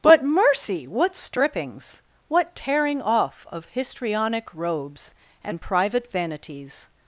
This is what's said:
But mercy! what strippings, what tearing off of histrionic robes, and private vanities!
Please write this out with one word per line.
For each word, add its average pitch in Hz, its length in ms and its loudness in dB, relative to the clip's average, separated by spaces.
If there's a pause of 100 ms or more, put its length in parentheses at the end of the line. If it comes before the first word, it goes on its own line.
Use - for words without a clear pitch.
But 302 220 10
mercy! 285 640 2
what 254 280 -2
strippings, 160 840 -4 (260)
what - 280 0
tearing 294 460 -2
off 202 500 0
of 165 140 -10
histrionic 226 880 -4
robes, 156 600 -6 (300)
and - 180 -6
private 208 520 0
vanities! 151 800 -6 (180)